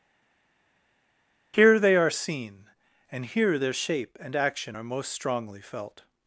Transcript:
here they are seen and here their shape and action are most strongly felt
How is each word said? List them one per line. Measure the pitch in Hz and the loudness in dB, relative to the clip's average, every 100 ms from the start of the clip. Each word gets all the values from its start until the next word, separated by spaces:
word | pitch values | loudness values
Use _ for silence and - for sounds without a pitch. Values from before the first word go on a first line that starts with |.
| _ _ _ _ _ _ _ _ _ _ _ _ _ _ _ | _ _ _ _ _ _ _ _ _ _ _ _ _ _ _
here | - 220 220 | 6 8 8
they | 196 | 6
are | 185 160 | 4 2
seen | - - 147 110 98 101 _ _ _ _ | 0 -6 -6 -8 -14 -20 _ _ _ _
and | 131 | -12
here | 123 226 214 151 | -6 0 0 2
their | 135 | -2
shape | 123 - 151 110 - | -2 -4 -4 -6 -12
and | 147 | -8
action | 143 143 - - | -2 -2 -4 -12
are | 110 | -12
most | 117 131 131 | -8 -8 -8
strongly | - 135 123 110 101 | -8 -4 -4 -6 -16
felt | - 123 104 - _ _ | -14 -12 -12 -16 _ _